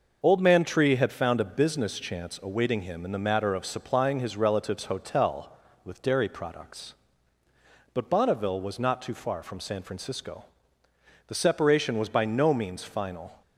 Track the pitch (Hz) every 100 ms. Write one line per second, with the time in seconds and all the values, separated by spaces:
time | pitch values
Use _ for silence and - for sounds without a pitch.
0 | _ _ 156 185 180 175 165 - 147 127
1 | 123 - 127 120 98 98 156 156 101 -
2 | - 90 85 - 98 101 120 110 90 82
3 | 90 98 104 107 104 95 - - - 131
4 | 131 139 123 101 110 107 - 101 - 95
5 | - 143 104 71 - - _ _ 95 90
6 | 131 131 104 - 85 80 - - - -
7 | _ _ _ _ _ _ _ _ _ 127
8 | 117 185 254 139 101 92 98 95 127 127
9 | - 117 - 90 - 92 - 101 - 92
10 | - 127 - - - _ _ _ _ _
11 | _ _ _ - 170 - 147 147 143 113
12 | 107 120 110 117 156 131 98 90 - 110
13 | 95 87 87 - _